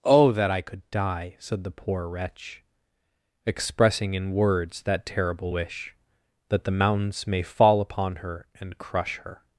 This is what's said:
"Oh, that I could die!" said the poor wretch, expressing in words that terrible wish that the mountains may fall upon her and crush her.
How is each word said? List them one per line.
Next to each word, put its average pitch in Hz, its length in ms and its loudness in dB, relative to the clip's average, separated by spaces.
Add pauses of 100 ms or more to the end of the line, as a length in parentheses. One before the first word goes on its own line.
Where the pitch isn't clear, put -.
"Oh, 139 280 8
that 101 200 2
I 95 100 -2
could - 300 -16
die!" 95 480 -4
said 98 240 -6
the 92 80 -8
poor 92 360 -4
wretch, - 560 -10 (840)
expressing 107 680 2
in 95 200 -4
words 95 500 2
that 95 220 -2
terrible 90 480 -2
wish - 440 -6 (540)
that 104 140 0
the 101 80 -2
mountains 101 560 0
may 92 140 -2
fall 107 380 4
upon 95 380 -4
her 85 300 -12 (120)
and 92 180 -12
crush - 400 -6
her. - 260 -18 (160)